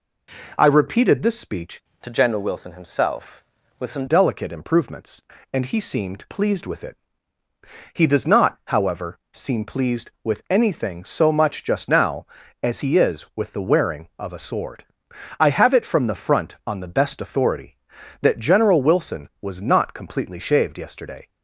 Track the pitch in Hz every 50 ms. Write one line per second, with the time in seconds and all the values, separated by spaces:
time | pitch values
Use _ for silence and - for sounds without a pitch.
0 | _ _ _ _ _ - - - - - - - 151 151 139 151 139 135 - 233
1 | 247 202 147 123 151 233 220 - - _ 104 87 85 - - - _ _ _ _
2 | - 120 117 - 127 120 110 104 98 101 92 87 - 92 82 90 90 - - -
3 | 127 85 62 57 - - - - _ _ _ _ _ _ _ _ 127 113 - 143
4 | 131 131 151 180 196 147 107 - 101 82 85 78 78 - 165 170 151 - 76 65
5 | _ - - - _ _ - - - _ - 131 131 131 - 220 - - - 120
6 | 98 92 95 101 - _ - - 208 214 208 185 - 92 82 - - 65 - _
7 | _ _ _ _ _ _ _ _ _ _ _ _ _ - - - - - _ -
8 | 170 139 143 131 - 156 190 240 185 - - _ _ - 135 110 98 95 87 -
9 | 90 85 - _ _ _ - - - - 127 110 104 - - 131 131 123 120 117
10 | - - _ _ _ 110 104 - _ _ 180 220 240 214 165 - - 98 87 87
11 | 87 - - - 160 156 156 151 156 151 - - - - 110 95 - - - 165
12 | 123 82 71 76 - _ - - - - _ _ - 120 120 - - 135 151 185
13 | 151 98 82 - - _ _ - 104 - - 107 95 101 139 160 123 90 78 73
14 | 80 - _ - 113 90 87 87 - - 123 107 87 65 60 - _ _ _ _
15 | _ _ - - - - - _ 156 151 139 - 208 247 269 240 - - - 156
16 | 127 110 98 - - - 147 110 85 82 - _ _ - 104 98 92 87 87 131
17 | 143 139 - - 95 - - 139 131 110 80 69 69 71 _ _ _ _ - -
18 | - - - _ - 139 - 120 110 127 180 214 226 208 180 147 127 143 175 180
19 | - - 104 76 71 - _ _ - 98 92 92 98 123 180 170 - - _ -
20 | 95 - - 135 - - 90 87 - - 147 143 113 82 76 - 80 76 - -
21 | 82 71 67 67 - _ _ _